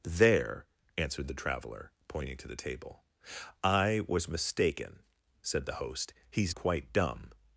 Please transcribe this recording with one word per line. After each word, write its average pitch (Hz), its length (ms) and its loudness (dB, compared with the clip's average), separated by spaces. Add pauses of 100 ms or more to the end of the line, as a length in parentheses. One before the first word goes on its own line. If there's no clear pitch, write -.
"There," 85 640 4 (300)
answered 71 300 -2
the 69 60 -6
traveler, 58 580 -6 (160)
pointing 67 300 -6
to - 100 -14
the - 80 -8
table. - 480 -10 (600)
"I 98 440 4
was 87 200 2
mistaken," - 760 0 (380)
said - 240 -2
the 69 100 -6
host, - 380 -6 (160)
"he's 92 260 0
quite 85 380 0
dumb. 62 380 0 (260)